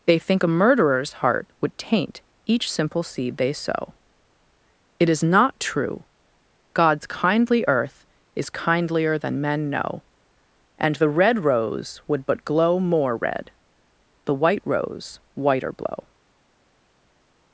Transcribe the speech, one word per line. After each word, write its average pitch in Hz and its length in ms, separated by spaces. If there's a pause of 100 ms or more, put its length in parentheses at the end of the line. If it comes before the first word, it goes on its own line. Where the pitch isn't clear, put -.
They 170 100
think 185 260
a 180 40
murderer's 165 640
heart - 340 (140)
would - 160
taint - 440 (260)
Each 233 240
simple 165 320
seed 127 340
they 135 160
sow. - 400 (1040)
It 170 100
is 156 140
not 196 360
true! - 460 (680)
God's 156 320
kindly 233 640
earth 131 400 (280)
Is - 140
kindlier 160 680
than 135 220
men 147 280
know, - 320 (760)
And 151 160
the 156 140
red 185 340
rose 113 640
would 143 180
but - 200
glow 165 340
more 160 360
red, - 360 (760)
The 143 80
white 160 320
rose - 540 (160)
whiter 135 360
blow. - 360 (1500)